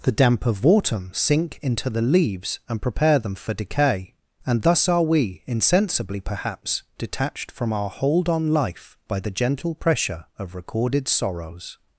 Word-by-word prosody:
The 130 - +2
damp 120 0 +3
of 110 0 -1
Autumn 115 - +3
sink 155 - +1
into 125 -6 -2
the 115 +1 -2
leaves 115 - +1
and 115 -2 -4
prepare 145 +4 +3
them 100 -4 -6
for 110 +3 -6
decay, 110 -3 -1 0.3
and 120 -3 +1
thus 170 +1 +5
are 175 -1 +3
we, 145 - 0
insensibly 120 - +2
perhaps, - - -4
detached - - -5
from 115 -2 -3
our 100 -1 -2
hold 165 - 0
on 160 -1 +1
life 120 - -2
by 100 - -2
the 105 - -5
gentle 135 - -2
pressure 95 - 0
of 95 -2 -9
recorded 125 +9 -2
sorrows. 85 -2 -2
120 Hz, 160 wpm, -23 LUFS, 100-155 Hz, 0.3 s, thus